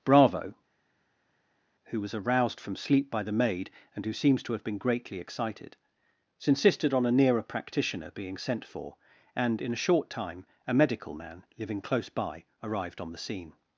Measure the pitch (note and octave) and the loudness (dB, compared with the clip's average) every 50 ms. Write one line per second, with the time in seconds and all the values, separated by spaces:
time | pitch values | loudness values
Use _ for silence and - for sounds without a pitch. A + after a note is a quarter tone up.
0 | _ C3+ C3+ C#3+ C#3 G#2+ - E2 E2 F#2+ - _ _ _ _ _ _ _ _ _ | _ 8 8 8 8 8 4 0 -6 -8 -12 _ _ _ _ _ _ _ _ _
1 | _ _ _ _ _ _ _ _ _ _ _ _ _ _ _ _ _ - - A2 | _ _ _ _ _ _ _ _ _ _ _ _ _ _ _ _ _ -6 -6 -6
2 | G2+ G2+ - G#2+ F#2+ A#2 B2+ B2+ B2 A2+ - - - G#2 G2 - - - C#3 C3+ | -4 -4 -6 -4 -2 0 2 2 2 0 -2 -8 -8 -8 -8 -8 0 2 2 2
3 | C#3 - - A2 G2+ G#2+ G#2+ A2 B2+ A2+ F#2 F2+ F#2 - _ - _ _ _ G#2+ | 2 0 -4 -4 -2 0 0 2 2 2 0 -2 -6 -10 _ -20 _ _ _ -8
4 | G2 A2 G#2 - - C#3+ C3+ - - - A#2 G2+ _ A2+ G#2 G2 - B2 A#2+ B2 | -6 -6 -6 2 4 4 4 4 0 -6 -6 -6 _ -6 -6 -2 0 0 0 0
5 | - - G2+ F2+ E2+ - - - A#2+ A2 G#2 - - - - _ _ _ _ _ | -4 -8 -10 -10 -10 -10 -6 -6 -6 -6 -6 -10 -18 -20 -20 _ _ _ _ _
6 | _ _ _ _ _ _ _ _ - D3+ C#3 C#3 - G3+ - - - C#3+ D3 C3 | _ _ _ _ _ _ _ _ 0 2 2 6 6 4 4 4 0 0 2 2
7 | B2 A#2+ A#2+ C3 C3+ C3 B2 A2+ - - - A#2 - - - D3 A#2+ - - F#2 | 2 4 4 6 6 6 4 2 0 -4 -10 -10 -10 -4 -4 -4 -4 -2 -6 -8
8 | D#2 D#2+ _ - G2 F#2 F#2+ F#2 - - A#2+ A2 - - - D#2 C#2+ D2 - _ | -12 -10 _ -10 -8 -8 -8 -8 -4 -4 -4 -4 -6 -10 -12 -10 -10 -10 -14 _
9 | _ _ _ _ _ _ _ B2 B2 A#2+ A2+ G#2+ - A#2+ A#2 - - - F3+ D#3 | _ _ _ _ _ _ _ -2 0 0 0 -2 -2 -4 -4 -2 2 4 4 2
10 | - _ - B2 G#2 F2 E2+ F2+ - _ _ _ _ - B2 C3+ D3+ - A#2+ - | 2 _ -8 -8 -8 -8 -8 -12 -16 _ _ _ _ 0 4 4 4 4 2 -6
11 | - E2+ D2+ D2+ E2+ D#2+ D#2+ F2 _ _ _ - A2 G2 G#2+ G2+ - - C3+ A#2+ | -6 -12 -10 -10 -12 -12 -14 -18 _ _ _ -10 -6 -6 -6 -6 -2 -2 -2 -2
12 | - - _ - G#2 E2 D2+ E2+ _ _ _ _ - G#2+ A2 G2+ F2+ F2 - - | -2 -4 _ -4 -4 -4 -6 -10 _ _ _ _ -6 -4 -4 -4 -4 -6 -8 -10
13 | F#2 E2 E2+ - - - A2+ F#2 E2+ D#2 - _ _ _ _ | -10 -10 -10 -12 -10 -10 -10 -10 -10 -14 -18 _ _ _ _